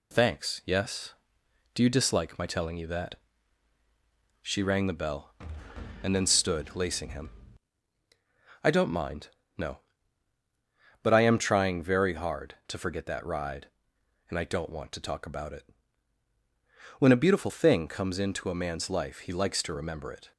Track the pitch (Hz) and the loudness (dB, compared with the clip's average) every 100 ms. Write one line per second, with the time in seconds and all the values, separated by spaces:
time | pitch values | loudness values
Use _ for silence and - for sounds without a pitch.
0 | _ - 117 73 - - - 92 110 - | _ 2 2 2 -8 -8 0 0 0 -8
1 | - - _ _ _ _ _ - 123 127 | -14 -18 _ _ _ _ _ 2 4 4
2 | - 101 82 - 87 - 82 85 82 85 | 2 0 0 -6 -4 -2 -4 -4 -4 -6
3 | 90 - _ _ _ _ _ _ _ _ | -6 -12 _ _ _ _ _ _ _ _
4 | _ _ _ _ - - 98 98 95 78 | _ _ _ _ -4 -2 2 2 0 -2
5 | 78 71 - _ - - - - - - | -4 -4 -10 _ -14 -12 -14 -14 -14 -8
6 | 95 95 95 - 101 80 71 90 90 - | 0 0 4 2 2 -2 -4 -4 -4 -4
7 | 76 73 - - - - _ _ _ _ | -8 -10 -12 -16 -20 -20 _ _ _ _
8 | _ _ _ _ - - 156 180 170 85 | _ _ _ _ -20 -2 2 2 0 -2
9 | 69 76 - _ _ - 78 67 _ _ | -4 -8 -14 _ _ -8 -8 -8 _ _
10 | _ _ _ _ _ _ _ _ _ _ | _ _ _ _ _ _ _ _ _ _
11 | 113 110 117 113 - 104 95 87 82 95 | 6 8 8 4 4 2 2 0 0 2
12 | 95 78 85 73 69 - - - 92 78 | 2 0 -6 -6 -10 -18 -14 -8 -6 -6
13 | - 69 55 80 71 71 - _ _ _ | -8 -8 -4 -4 -4 -8 -14 _ _ _
14 | _ _ _ 87 85 92 78 78 67 - | _ _ _ -6 -2 -4 -4 -10 -10 -12
15 | - 73 - 73 76 71 _ _ _ _ | -8 -8 -8 -10 -10 -12 _ _ _ _
16 | _ _ _ _ _ _ _ _ - - | _ _ _ _ _ _ _ _ -20 4
17 | 135 123 160 196 104 - 165 104 80 - | 8 8 6 4 0 4 6 6 0 -4
18 | 95 90 98 95 98 87 87 82 - 92 | -4 -2 -2 -2 -4 -4 -4 -4 -2 -2
19 | 76 - - 87 98 - - 76 80 80 | -2 -8 -6 -2 0 -2 -4 -6 -6 -8
20 | - - - | -10 -12 -18